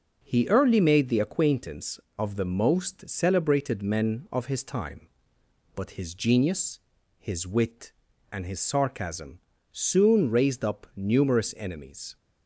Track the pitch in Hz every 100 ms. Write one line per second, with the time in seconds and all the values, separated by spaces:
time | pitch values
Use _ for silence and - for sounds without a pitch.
0 | _ _ _ 120 - 226 277 226 160 151
1 | 127 113 107 - 151 135 - 73 - -
2 | _ - 104 101 92 92 113 180 180 -
3 | - - 175 190 151 143 139 107 101 107
4 | 110 113 170 127 123 135 - 123 76 -
5 | - _ _ _ _ _ _ - 92 -
6 | 85 87 110 123 143 190 - - _ _
7 | _ _ - 87 90 107 113 _ - _
8 | _ _ _ 101 90 95 - 139 135 -
9 | 90 85 73 87 _ _ _ - - 180
10 | 208 226 139 113 139 127 107 104 - 98
11 | 98 123 139 120 101 - 98 80 69 71
12 | - - _ _